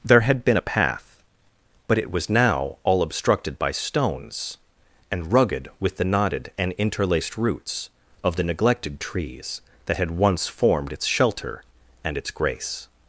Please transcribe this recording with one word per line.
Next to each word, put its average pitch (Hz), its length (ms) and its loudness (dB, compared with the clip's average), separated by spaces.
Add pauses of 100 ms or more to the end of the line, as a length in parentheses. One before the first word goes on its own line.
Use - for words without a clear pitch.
There 120 180 8
had 127 220 0
been 117 140 4
a 87 40 4
path, 71 440 -2 (840)
but 110 100 4
it - 140 -4
was 87 180 -2
now 101 540 2
all 92 180 4
obstructed 82 560 0
by 71 140 -2
stones, - 840 -4 (520)
and 87 220 -4
rugged 95 380 2 (100)
with 95 180 -2
the 92 60 0
knotted 92 540 0
and 92 160 -2
interlaced 98 640 0
roots - 540 -4 (320)
of 87 140 0
the 87 80 0
neglected 85 560 0
trees - 600 -8 (240)
that - 100 -2
had 85 160 0
once 92 360 2
formed 76 440 0
its - 140 -8
shelter - 580 -2 (400)
and 76 120 -4
its - 140 -6
grace. - 580 -4 (200)